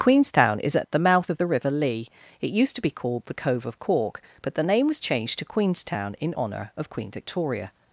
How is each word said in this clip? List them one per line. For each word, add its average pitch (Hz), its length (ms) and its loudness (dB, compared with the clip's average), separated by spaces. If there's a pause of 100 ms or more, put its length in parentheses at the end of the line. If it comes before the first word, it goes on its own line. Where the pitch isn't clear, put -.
Queenstown 175 600 6
is - 140 0
at - 140 0
the 160 160 2
mouth 180 260 4
of 165 120 -4
the 180 80 0
River 147 240 0
Lee. 131 400 -2 (320)
It 139 80 -2
used 226 260 2
to 240 60 -6
be 147 80 0
called 120 340 -4
the - 100 -12
Cove 127 300 -2
of 117 160 -8
Cork, 123 400 -2 (220)
but - 120 -6
the 156 100 -2
name 226 240 2
was 311 120 -2
changed 120 380 -2
to - 80 -8
Queenstown 147 760 -2
in 160 140 -4
honour 104 440 -6
of - 140 -10
Queen 110 220 -8
Victoria. 113 640 -6 (180)